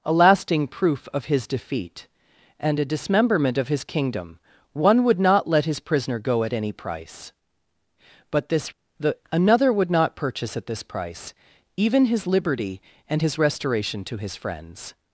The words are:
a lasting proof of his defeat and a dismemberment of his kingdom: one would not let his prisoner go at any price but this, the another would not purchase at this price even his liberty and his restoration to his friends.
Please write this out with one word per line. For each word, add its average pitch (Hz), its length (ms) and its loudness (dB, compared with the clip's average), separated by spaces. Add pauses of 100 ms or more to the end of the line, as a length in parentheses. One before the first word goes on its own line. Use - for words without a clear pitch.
a 160 80 -2
lasting 170 560 6
proof 156 460 -2
of 143 120 -4
his 139 220 0
defeat - 600 -8 (520)
and 147 200 0
a 147 60 0
dismemberment 156 720 0
of 127 100 0
his 143 160 -2
kingdom: 101 560 -4 (340)
one 208 300 4
would 233 160 2
not 190 280 2
let 156 180 2
his 156 140 -4
prisoner 131 400 -2
go 117 240 0
at 110 100 -4
any 107 180 -2
price - 600 -12 (1000)
but 147 180 -2
this, - 240 -2 (260)
the 151 180 -2 (140)
another 220 400 4
would 196 180 0
not 165 260 2
purchase 123 400 -6
at 113 120 -8
this 113 160 -6
price - 500 -10 (420)
even 226 300 4
his 220 200 0
liberty 143 560 -2 (260)
and 151 140 0
his 156 160 0
restoration 123 680 -2
to 117 140 -8
his 101 180 -8
friends. 85 580 -10 (200)